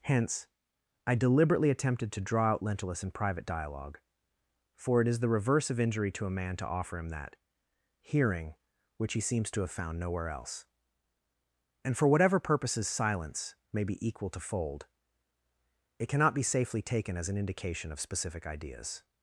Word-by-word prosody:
Hence 125 -7 +1 0.6
I 125 - +4
deliberately 150 +6 +6
attempted 125 -5 0
to 105 - -4
draw 110 +2 +3
out 105 - -1
Lentulus 100 -4 -4
in 95 - -5
private 95 -4 -3
dialogue, 70 -3 -7 0.8
for 120 -2 +3
it 115 - +3
is 120 -1 +2
the 120 0 +2
reverse 135 +7 +3
of 130 -3 -2
injury 110 -4 +1
to 100 +3 -4
a 95 - -3
man 90 -1 -4
to - - -5
offer 90 0 -4
him 80 -1 -7
that 75 -3 -9 0.7
hearing 95 - +1 0.4
which 110 -1 -2
he 115 - 0
seems 110 -1 0
to 105 - -1
have 95 - -4
found 85 -3 -6
nowhere 85 -1 -3
else. 75 -4 -8 1.2
And 130 -2 0
for 145 - +6
whatever 185 +6 +7
purposes 125 - +1
silence 95 -9 -1 0.2
may 105 -1 0
be 100 +2 -4
equal 105 -4 -4
to 95 +1 -9
fold, 75 -3 -5 1.1
it 115 - -4
cannot 150 +3 +5
be 140 - +1
safely 120 -3 +1
taken 110 -6 -2
as 85 +2 -3
an 100 +1 -2
indication 95 -4 -5
of 75 -1 -9
specific 80 +3 -4
ideas. 75 -1 -8
105 Hz, 170 wpm, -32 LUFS, 90-120 Hz, 1.2 s, whatever